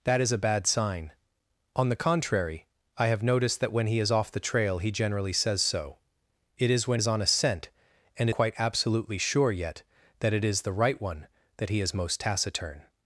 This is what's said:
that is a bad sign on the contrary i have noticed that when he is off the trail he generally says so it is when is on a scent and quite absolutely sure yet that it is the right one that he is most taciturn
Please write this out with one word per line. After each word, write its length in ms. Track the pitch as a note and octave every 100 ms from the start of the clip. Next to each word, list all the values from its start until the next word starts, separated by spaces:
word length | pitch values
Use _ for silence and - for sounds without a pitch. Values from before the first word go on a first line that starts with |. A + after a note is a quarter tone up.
that 180 | - B2+
is 100 | B2
a 60 | A#2
bad 280 | A2 G#2+ -
sign 440 | - G#2+ F2+ D#2+ - _ _ _ _ _
on 140 | - B2+
the 60 |
contrary 720 | A#2 E3 E3+ - G#2 E2+ D#2+ _ _ _ -
i 100 | A#2
have 160 | A2
noticed 360 | A#2 B2+ B2 -
that 120 | B2
when 160 | A#2 A2
he 120 | A2+
is 120 | G#2+
off 200 | A2 G#2
the 80 | -
trail 400 | - A#2+ G#2 F2+
he 120 | G#2+
generally 420 | G#2 G#2+ G2+ F#2+
says 280 | F2+ A2+ G2+
so 360 | - F2+ D2 - _ _ _ _ _ -
it 140 | B2
is 160 | B2 B2
when 140 |
is 120 | A#2+ G#2+
on 140 | A2
a 60 | F#2+
scent 420 | - D3 F2+ - _ _ _ _ -
and 120 | A2+
quite 240 | - A2+ -
absolutely 600 | A2+ - A#2 A2+ G#2 G2
sure 320 | - C#3 C3+
yet 320 | F#2+ E2 - _ _ _ _
that 120 | A2
it 120 | G#2+
is 180 | G#2+ G2
the 100 | -
right 280 | F#2+ A#2+ -
one 260 | G2 D#2+ D#2 _ _ -
that 100 | G2+
he 120 | G#2
is 120 | F#2+
most 280 | F#2+ F2 -
taciturn 600 | A2 G2 G2+ - E2 D2 - _